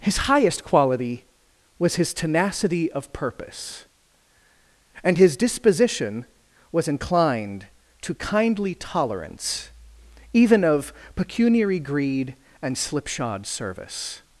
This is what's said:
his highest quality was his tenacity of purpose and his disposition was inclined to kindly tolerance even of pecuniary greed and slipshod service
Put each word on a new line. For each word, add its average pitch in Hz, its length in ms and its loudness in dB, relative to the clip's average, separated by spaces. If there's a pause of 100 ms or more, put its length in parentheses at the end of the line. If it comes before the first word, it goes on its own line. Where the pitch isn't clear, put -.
his - 160 0
highest 262 460 2
quality 127 600 2 (540)
was 170 160 2
his - 180 0
tenacity 170 800 0
of - 220 -10
purpose - 720 -10 (1160)
and 175 140 2
his 175 200 6
disposition 170 880 0 (460)
was 165 180 0
inclined 123 800 0 (340)
to - 140 -8
kindly 208 600 0
tolerance - 960 -6 (600)
even 226 300 6
of 151 300 2 (220)
pecuniary 208 680 0
greed 135 540 -2 (260)
and 131 160 -4
slipshod 117 720 -6
service - 760 -10 (180)